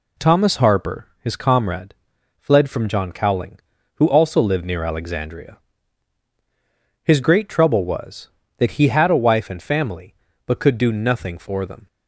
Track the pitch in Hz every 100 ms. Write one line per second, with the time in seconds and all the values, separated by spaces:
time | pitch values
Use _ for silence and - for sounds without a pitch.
0 | _ _ 160 175 202 - 120 98 - -
1 | - _ 120 - - 127 104 90 98 _
2 | _ _ _ _ - 143 143 - 110 104
3 | 92 - 104 95 85 - _ _ _ _
4 | 151 147 165 170 107 95 87 87 82 80
5 | 82 82 78 80 - - _ _ _ _
6 | _ _ _ _ _ _ _ _ _ _
7 | - 147 127 180 214 - 160 113 90 87
8 | - - - _ _ _ 123 - 143 117
9 | 175 156 117 113 - 92 - 151 131 85
10 | 90 _ _ _ - 123 143 117 120 110
11 | 117 123 92 85 - 98 95 - - _